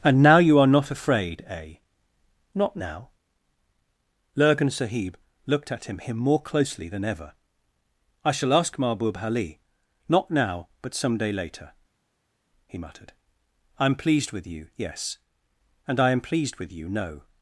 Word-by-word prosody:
"And 140 Hz, -2 st, +6 dB
now 155 Hz, +3 st, +11 dB
you 160 Hz, -4 st, +7 dB
are 140 Hz, -1 st, +8 dB
not 145 Hz, +2 st, +5 dB
afraid, 110 Hz, -, -2 dB
eh?" 80 Hz, 0 st, -12 dB, 0.8 s
"Not -, -, -1 dB
now." -, -, -10 dB, 1.3 s
Lurgan 150 Hz, -1 st, +4 dB
Sahib 115 Hz, -8 st, -5 dB, 0.3 s
looked 145 Hz, +1 st, -2 dB
at -, -, -8 dB
him -, -, -10 dB
him 120 Hz, -4 st, -8 dB
more 140 Hz, +6 st, +2 dB
closely 140 Hz, -, -3 dB
than 100 Hz, +1 st, -7 dB
ever. 95 Hz, -9 st, -7 dB, 0.9 s
"I -, -, +4 dB
shall 135 Hz, 0 st, -1 dB
ask 170 Hz, -1 st, +2 dB
Mahbub 115 Hz, -4 st, -2 dB
Ali, 110 Hz, -9 st, -5 dB, 0.5 s
not -, -, +2 dB
now, 85 Hz, -1 st, -1 dB
but -, -, -10 dB
some 115 Hz, -, -1 dB
day 110 Hz, -1 st, -2 dB
later," 95 Hz, -6 st, -9 dB, 0.9 s
he -, -, -14 dB
muttered. -, -, -16 dB, 0.6 s
"I 135 Hz, -, +1 dB
am 135 Hz, 0 st, +2 dB
pleased 150 Hz, -2 st, 0 dB
with 100 Hz, -4 st, -10 dB
you, 80 Hz, -2 st, -13 dB
yes; -, -, -7 dB, 0.7 s
and 130 Hz, 0 st, -3 dB
I 130 Hz, 0 st, +5 dB
am 125 Hz, -, +1 dB
pleased 145 Hz, +1 st, -3 dB
with -, -, -11 dB
you, 80 Hz, 0 st, -12 dB
no. 90 Hz, -8 st, -7 dB
125 Hz, 155 wpm, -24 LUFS, 95-145 Hz, 1.3 s, now